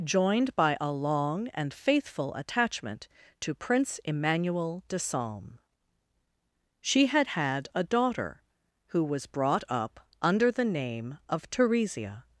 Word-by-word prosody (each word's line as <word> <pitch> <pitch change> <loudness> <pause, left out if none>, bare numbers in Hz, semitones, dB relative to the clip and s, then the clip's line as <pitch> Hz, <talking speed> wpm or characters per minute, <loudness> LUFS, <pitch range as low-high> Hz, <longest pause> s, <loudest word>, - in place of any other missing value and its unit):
Joined 195 - +3
by 155 -5 +4
a 145 0 -1
long 145 - -1
and 145 -3 -4
faithful 270 - 0
attachment 230 - -2 0.3
to - - -2
Prince 255 +2 0
Emmanuel 165 +3 -1
de 185 - -3
Salm, 120 - -4 1.2
she 275 0 +5
had 285 0 +4
had 140 -5 -1
a 180 - +2
daughter 235 +6 0 0.5
who 170 -2 +1
was 145 -3 -3
brought 140 0 +1
up 115 -3 -3 0.2
under 210 +9 +5
the 250 +1 0
name 130 - -4
of 165 0 -3
Theresia. 200 - +1
160 Hz, 125 wpm, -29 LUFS, 140-230 Hz, 1.2 s, she